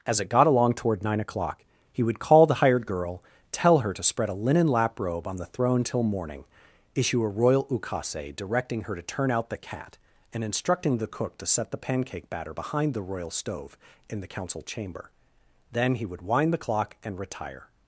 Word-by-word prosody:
As 115 -3 +2
it 95 -2 -4
got 120 - +7
along 120 -5 +5
toward 110 -4 -1
nine 105 0 0
o'clock, 110 - -5 0.3
he 125 - -1
would 115 -1 -1
call 155 +1 +9
the 145 -3 +1
hired 125 -2 +4
girl, 90 -3 -5 0.3
tell 170 -2 +6
her 105 -7 -3
to - - -11
spread 110 -4 +3
a 100 -1 -6
linen 150 +10 +4
lap 115 -4 +1
robe 85 -3 -4
on 95 -1 -6
the 90 - -8
throne 125 +7 +1
till 120 0 -1
morning, 90 - -4 0.5
issue 125 -2 +2
a 110 - 0
royal 125 +6 +3
ukase 95 - -5
directing 115 - -3
her 105 - -6
to 85 - -10
turn 135 +9 -2
out 115 -1 -1
the - - -6
cat, - - -13 0.4
and 115 -1 -5
instructing 150 - 0
the 110 -1 -4
cook - - -7
to - - -12
set - - +2
the - - -6
pancake 130 - -5
batter - - -8
behind 150 -1 -2
the 110 - -5
royal 90 -3 -8
stove - - -6 0.3
in 105 - -7
the 90 - -12
council - - -8
chamber, - - -10 0.6
then 125 +2 +1
he 115 -1 -6
would 90 -3 -10
wind 145 - +2
the - - +1
clock 105 -6 -3
and 100 -4 -8
retire. 75 -9 -11
115 Hz, 210 wpm, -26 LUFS, 95-125 Hz, 0.6 s, call